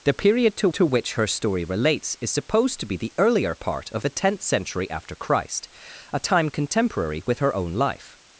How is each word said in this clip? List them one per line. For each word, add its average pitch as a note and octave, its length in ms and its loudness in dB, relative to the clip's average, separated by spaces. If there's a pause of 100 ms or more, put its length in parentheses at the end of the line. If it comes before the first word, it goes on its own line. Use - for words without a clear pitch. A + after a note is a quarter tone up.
The C#3 120 2
period A3+ 400 4
to G3 160 2
to F3 160 4
which B2+ 280 0
her A2 140 2
story F#2+ 360 0
relates G#2+ 560 0
is A#2 120 -4
supposed A3+ 480 0
to - 60 -4
be G2+ 100 -2
the G#2+ 220 -6
earlier F3+ 360 2
part - 380 -6
of A2 120 -4
the D3 60 -2
tenth G3 320 0
century F#2+ 500 -2
after D#2+ 240 -8
Christ, - 540 -4 (460)
a C#3 60 -2
time E3+ 280 2
contemporary C#3 760 -2
with A#2+ 140 0
her C#3 140 2
own F2 200 -2
life. A#2+ 440 -4 (220)